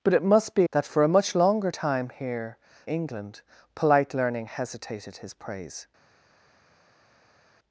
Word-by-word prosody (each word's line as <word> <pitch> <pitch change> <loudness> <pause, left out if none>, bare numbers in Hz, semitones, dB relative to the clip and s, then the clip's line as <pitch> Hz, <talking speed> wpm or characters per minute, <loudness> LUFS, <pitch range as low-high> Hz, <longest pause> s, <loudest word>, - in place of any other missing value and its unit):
But 195 - +3
it - - +4
must 215 +2 +4
be 190 -4 +5
that 145 -1 0
for 150 - +1
a 150 - +5
much 195 +3 +3
longer 190 +2 +3
time 135 -7 -3
here 120 -4 -8 0.3
England 120 -11 -7 0.3
polite 145 -3 +3
learning 120 -4 -2
hesitated 110 -5 -10
his - - -14
praise. 90 -7 -12
140 Hz, 130 wpm, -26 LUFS, 115-175 Hz, 0.3 s, be